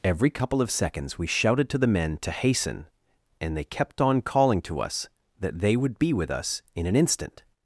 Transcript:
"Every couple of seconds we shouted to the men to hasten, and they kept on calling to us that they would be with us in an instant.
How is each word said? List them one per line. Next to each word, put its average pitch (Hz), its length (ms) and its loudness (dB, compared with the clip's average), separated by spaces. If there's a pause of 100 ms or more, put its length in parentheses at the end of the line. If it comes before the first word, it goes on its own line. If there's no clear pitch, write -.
"Every 98 280 2
couple 127 320 0
of 113 80 -2
seconds 76 480 -4
we 85 80 -2
shouted 127 420 2
to 143 80 -4
the 127 100 2
men 82 340 2
to - 100 -4
hasten, 80 560 -2 (520)
and 80 160 -4
they 76 80 -4
kept - 380 -6
on 131 220 2
calling 135 400 4
to 78 160 -6
us - 280 -6 (320)
that 87 200 -4
they 104 180 2
would 127 220 -2
be 165 120 2
with 82 200 0
us - 320 -6 (100)
in 85 140 -2
an 92 80 2
instant. - 480 0 (220)